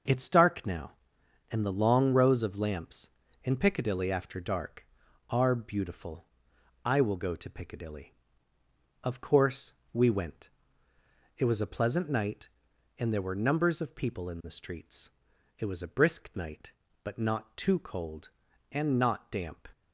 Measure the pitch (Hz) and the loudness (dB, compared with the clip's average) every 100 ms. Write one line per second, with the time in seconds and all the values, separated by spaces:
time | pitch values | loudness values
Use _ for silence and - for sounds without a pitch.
0 | - 131 - - 170 - 101 82 71 _ | 0 -2 4 6 6 2 -6 -6 -8 _
1 | _ _ _ _ _ 110 101 95 107 123 | _ _ _ _ _ -2 -2 2 4 6
2 | 135 131 127 127 110 98 104 92 80 - | 6 6 6 4 0 -2 -2 -2 -6 -14
3 | - _ _ _ - 131 202 - 110 92 | -16 _ _ _ -4 0 0 0 -2 -2
4 | 92 92 - 95 87 92 76 - _ _ | -2 -2 -4 -10 -4 -4 -4 -14 _ _
5 | _ _ _ 120 127 123 107 101 90 - | _ _ _ 0 2 0 -2 -4 -4 -6
6 | 87 80 _ _ _ _ _ _ 120 139 | -12 -14 _ _ _ _ _ _ 0 2
7 | 117 92 92 82 - - - 80 80 76 | 2 0 -2 -4 -8 -12 -12 -12 -12 -12
8 | 65 _ _ _ _ _ _ _ _ _ | -14 _ _ _ _ _ _ _ _ _
9 | 127 123 - 143 135 - - _ _ 120 | -6 -6 4 6 6 0 -12 _ _ 2
10 | 123 98 82 - - _ _ _ _ _ | 4 4 -4 -10 -20 _ _ _ _ _
11 | _ _ _ - 123 107 107 - 117 151 | _ _ _ -2 0 0 -2 0 0 0
12 | 156 127 101 - - _ _ _ _ - | -2 -2 -2 -6 -18 _ _ _ _ -4
13 | 117 107 92 95 117 156 170 156 151 - | 0 0 -2 0 0 2 0 0 -6 -4
14 | 123 - 90 85 76 - - 76 - - | -6 -4 -8 -8 -10 -12 -10 -12 -10 -14
15 | - _ _ _ _ _ 107 90 87 - | -14 _ _ _ _ _ -6 -6 -6 2
16 | 147 - - - 80 76 - _ _ _ | 4 2 -6 -8 -8 -10 -18 _ _ _
17 | - 107 110 110 - - - 185 - 92 | -10 -2 -2 -2 -6 -4 0 0 -2 -8
18 | 82 78 - _ _ _ _ 143 151 127 | -6 -10 -16 _ _ _ _ -4 0 2
19 | 123 104 _ 104 82 - - _ _ | 2 0 _ -6 -6 -10 -20 _ _